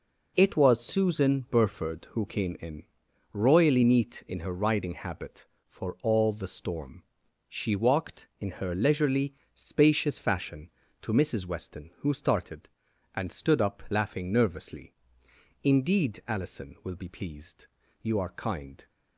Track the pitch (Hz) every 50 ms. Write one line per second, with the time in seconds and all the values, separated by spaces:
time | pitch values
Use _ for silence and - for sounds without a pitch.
0 | _ _ _ _ _ _ _ - 190 196 - 160 143 131 123 - - - - 190
1 | 196 185 165 - 143 135 139 139 127 _ - 117 110 101 - - 82 80 82 82
2 | - - - 113 104 - - 110 98 87 85 - - 82 78 76 - _ _ _
3 | _ _ _ _ _ _ - 101 107 127 151 175 170 151 131 127 120 120 127 123
4 | 110 - - - - - 92 90 82 92 90 90 101 110 113 104 90 90 87 -
5 | - 92 85 - 87 - _ - - _ _ _ _ _ _ - - 92 90 _
6 | - 113 110 110 110 110 107 107 98 90 - - _ 104 85 80 73 65 - 90
7 | _ _ _ _ _ _ _ _ _ _ - - - 113 104 98 110 120 135 160
8 | - - _ - - _ _ _ 104 98 - - 101 92 87 90 113 143 151 143
9 | 151 135 131 139 139 139 _ _ _ _ _ - - - - - 151 156 151 -
10 | - 151 - - - 123 98 90 - - - 78 82 - _ _ _ _ _ _
11 | - - 107 120 151 - - 104 92 87 87 82 - - - 80 73 78 _ _
12 | - 143 139 - _ 147 113 90 - - 82 78 _ _ _ _ _ _ _ _
13 | _ _ _ - 95 90 - - - 160 156 123 107 101 - - - - 101 104
14 | 104 - - 98 90 90 101 120 120 98 87 - - - - 71 - - _ _
15 | _ _ _ _ _ _ _ _ _ _ _ _ - 143 139 135 131 160 196 208
16 | 160 117 101 - _ - 113 98 90 - - - 71 69 73 - _ 92 90 87
17 | 95 85 - - 101 85 76 73 78 - - - - _ _ _ _ _ _ _
18 | - 110 110 101 92 82 _ - - 120 95 78 71 69 69 - - _ _ _
19 | _ _ _